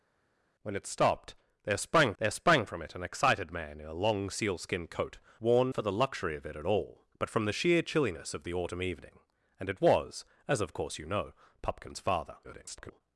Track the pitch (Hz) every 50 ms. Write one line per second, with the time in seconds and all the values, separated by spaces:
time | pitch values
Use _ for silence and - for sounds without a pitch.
0 | _ _ _ _ _ _ _ _ _ _ _ _ _ 107 101 95 - - - -
1 | 156 117 80 - - - - _ _ _ _ _ _ - 101 - - - - 165
2 | 151 117 90 _ 110 107 - - _ 175 165 139 104 - 101 85 78 78 - 92
3 | 90 85 - - - 131 117 98 92 78 85 85 80 76 73 76 76 78 80 85
4 | 98 113 110 98 98 95 - - 113 101 90 82 - - 101 90 85 - - -
5 | 87 - - - _ - - _ 110 117 120 123 127 127 127 - 104 104 95 107
6 | 131 131 - - - 82 76 73 69 78 73 76 76 90 107 95 71 62 57 -
7 | _ _ _ _ - - - 113 107 104 101 - - 175 170 170 156 - - 160
8 | 143 107 82 - - - - 82 73 87 85 90 87 - 90 87 92 92 87 -
9 | - - _ - _ _ _ _ _ _ _ _ 98 95 98 - 165 165 117 80
10 | 69 - - - - _ _ _ _ - 147 110 98 - _ - 82 71 - -
11 | 76 78 98 101 80 87 - _ - _ _ _ - - - - - - 69 -
12 | - 104 92 82 76 - - - _ 64 - 52 - - - - - - - _
13 | _ _ _